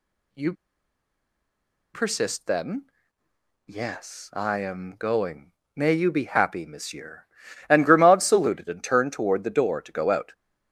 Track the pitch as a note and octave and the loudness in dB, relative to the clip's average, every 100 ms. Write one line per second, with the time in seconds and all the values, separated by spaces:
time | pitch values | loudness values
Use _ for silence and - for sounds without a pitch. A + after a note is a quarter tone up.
0 | _ _ _ - D3 F3+ _ _ _ _ | _ _ _ -6 -6 -6 _ _ _ _
1 | _ _ _ _ _ _ _ _ _ - | _ _ _ _ _ _ _ _ _ -6
2 | A3+ - G#2 - - F2+ G2+ B3 - _ | -4 -2 -4 -4 -4 -4 -2 -8 -10 _
3 | _ _ _ _ _ _ - G2+ A#2 F2+ | _ _ _ _ _ _ -18 -10 -10 -10
4 | - - - - G#2 G2+ F#2+ F#2 F#2 F#2 | -16 -20 -12 -6 -4 -4 -4 -8 -12 -8
5 | A2 A#2 F#2 D2 C#2+ _ _ - D3 D#3+ | -2 -2 -2 -8 -20 _ _ -2 0 2
6 | F3 D#3 - - F#2+ F2+ E2 D3+ - - | 0 -2 -2 0 0 -2 -12 -12 -14 -14
7 | D#2 D#2+ _ _ - - - D3+ C#3 D#3+ | -16 -20 _ _ -20 -20 4 4 8 8
8 | E3+ F#3+ - G#3 C3+ F#2+ - F2 - B2 | 8 6 4 2 2 -2 -8 -10 0 0
9 | C3+ C#3 G#2 F#2+ G#2+ B2 A2+ D#2 - - | 0 -4 -2 0 0 -2 -2 -4 -6 -4
10 | E2 F#2+ - - _ _ _ | 0 0 -4 -20 _ _ _